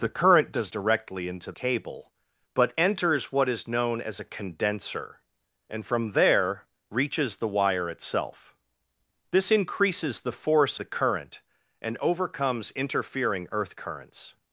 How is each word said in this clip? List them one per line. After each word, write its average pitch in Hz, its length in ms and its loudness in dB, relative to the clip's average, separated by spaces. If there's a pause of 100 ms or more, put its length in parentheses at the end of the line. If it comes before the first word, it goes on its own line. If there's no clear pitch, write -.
The 113 80 -2
current 170 420 6
does 117 220 -2
directly 98 600 0
into 90 240 -8
cable, 90 640 -6 (420)
but 123 220 4
enters 170 560 2
what 135 160 4
is 120 180 -2
known 120 340 0
as 107 200 -6
a 101 60 -8
condenser, 101 960 -4 (440)
and 110 160 -6
from 117 280 -2
there 104 560 2 (240)
reaches 131 460 -2
the 113 120 -2
wire 98 400 2
itself. - 640 -6 (760)
This 190 200 2
increases 196 680 0
the 123 100 -4
force 151 480 2
the - 80 -8
current 98 560 -4 (400)
and 113 160 -4
overcomes 139 800 -2
interfering 123 720 -2
earth 107 240 -4
currents. - 640 -12 (160)